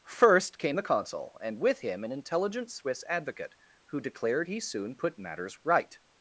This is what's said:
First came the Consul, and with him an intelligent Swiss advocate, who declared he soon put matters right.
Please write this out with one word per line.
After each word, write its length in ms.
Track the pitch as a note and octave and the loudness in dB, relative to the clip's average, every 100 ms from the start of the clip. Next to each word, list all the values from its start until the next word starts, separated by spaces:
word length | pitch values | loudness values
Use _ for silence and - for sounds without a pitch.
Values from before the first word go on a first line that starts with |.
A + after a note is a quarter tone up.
First 540 | - - A#3 F#3 - - | -16 6 8 8 4 -4
came 200 | D3+ D#3 | -2 -2
the 60 | |
Consul, 560 | G#3 A#2 G2 D#2+ C2+ - | 0 0 0 -8 -10 -8
and 180 | A2 A2 | -8 0
with 200 | G#3+ B3+ | 0 0
him 240 | A#2 F#2 | -4 -4
an 80 | A2 | -6
intelligent 600 | C3+ - E3+ G3+ A3+ - | -8 -4 -2 -2 -4 -10
Swiss 320 | - C3+ B2+ - | -6 -4 -4 -4
advocate, 480 | F3 C#3+ - D#2 _ _ _ _ | -6 -6 -10 -12 _ _ _ _
who 140 | D3 | -8
declared 480 | B2+ - A2+ C3+ E3+ | -6 -2 0 0 -2
he 120 | G#3+ | -6
soon 360 | - G#2+ G#2 C3 | -6 -6 -6 -4
put 240 | E3+ - | -4 -4
matters 400 | F#2 D#2+ F#2 - | -12 -8 -10 -6
right. 360 | D#3 E3 - - _ _ | 2 2 2 -18 _ _